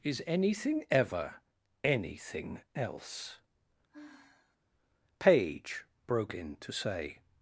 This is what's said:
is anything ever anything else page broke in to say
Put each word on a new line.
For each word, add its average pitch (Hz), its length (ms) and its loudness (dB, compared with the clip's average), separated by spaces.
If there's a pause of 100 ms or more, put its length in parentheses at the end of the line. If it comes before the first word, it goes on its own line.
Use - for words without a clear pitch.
is 139 220 -2
anything 202 640 0
ever 92 520 2 (420)
anything - 760 -2 (120)
else - 680 -8 (1800)
page 95 680 4 (180)
broke 110 300 -2
in 82 240 -8
to - 160 -12
say 85 480 -6 (200)